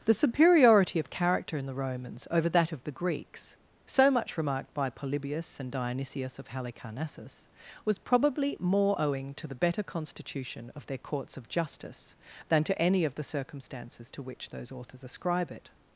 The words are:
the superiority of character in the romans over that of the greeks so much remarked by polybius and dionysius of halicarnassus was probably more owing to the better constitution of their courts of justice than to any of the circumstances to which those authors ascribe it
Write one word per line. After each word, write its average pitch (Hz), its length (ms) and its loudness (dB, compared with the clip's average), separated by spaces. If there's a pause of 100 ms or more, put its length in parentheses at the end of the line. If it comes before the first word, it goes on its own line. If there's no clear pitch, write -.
the 226 100 6
superiority 247 800 8
of 156 140 -2
character 180 460 0
in 135 100 -2
the 135 80 -6
romans 127 560 -4
over 165 180 2
that 165 220 4
of 143 140 -8
the 151 60 -6
greeks - 640 -6 (300)
so 269 240 6
much - 260 0
remarked 139 380 -2
by 135 160 0
polybius 143 720 -4
and 127 120 -6
dionysius 131 680 -4
of 127 80 -12
halicarnassus 123 1000 -8 (360)
was 214 140 2
probably 277 600 2
more 196 400 2
owing 139 380 -2
to - 120 -10
the 131 80 -8
better 170 280 0
constitution 135 920 -8
of 139 120 -12
their 135 140 -6
courts - 360 -6
of 127 140 -12
justice - 680 -6 (320)
than 156 160 4
to - 180 0
any 180 220 4
of 139 120 -2
the 151 80 -6
circumstances 131 880 -8
to - 100 -10
which 123 300 -10
those 123 200 -10
authors 127 320 -12
ascribe 175 480 -2
it - 200 -14 (240)